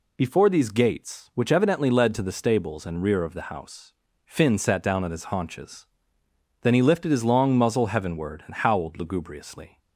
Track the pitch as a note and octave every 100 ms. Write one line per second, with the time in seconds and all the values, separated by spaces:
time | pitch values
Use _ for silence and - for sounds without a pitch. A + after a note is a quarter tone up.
0 | _ - B2+ F3 G3+ F3+ A#2 G#2 A#2+ E2+
1 | - - - - A#2+ D#3+ G3+ F3 C#3 B2
2 | A#2 G#2+ F#2 - A#2+ A2 E2 D#2 F2+ E2+
3 | G2 G2 E2 E2 - D2 - - - _
4 | _ _ _ - D#3 G#2 - F#2 G2+ F#2+
5 | F2+ E2 - G2 E2+ - C2+ - _ _
6 | _ _ _ _ _ _ A#2+ B2 B2+ E3+
7 | E3+ C3+ A2+ B2 C3+ B2+ A#2 B2 A2 A2+
8 | F#2+ E2 D2+ D#2 - G2+ A#2+ G#2 D#2+ E2
9 | E2+ F#2 D2+ D2 - - D#2 _ _